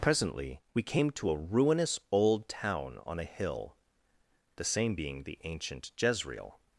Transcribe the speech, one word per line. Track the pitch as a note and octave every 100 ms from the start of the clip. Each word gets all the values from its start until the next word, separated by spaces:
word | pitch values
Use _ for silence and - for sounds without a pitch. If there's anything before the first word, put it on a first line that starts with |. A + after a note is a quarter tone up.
Presently | D3 D#3 F#2 - C2+ C2 _
we | A#2+
came | - D3+ D3
to | - G2
a | D2+
ruinous | E2 A2 C#3+ D#3+ E3 - _
old | G2+ G#2+ A2 -
town | - G#2+ E2+ C2+ G#1
on | - E2+
a |
hill, | D#2+ - F#2 A#1+ G#1 _ _ _ _ _ _ _ _ -
the |
same | - G#2 A2+
being | E2+ D2 C#2
the | C#2 -
ancient | E2 D#2+ - C2 - -
Jezreel. | A#2 A2 D2 A#1+ G1+ - _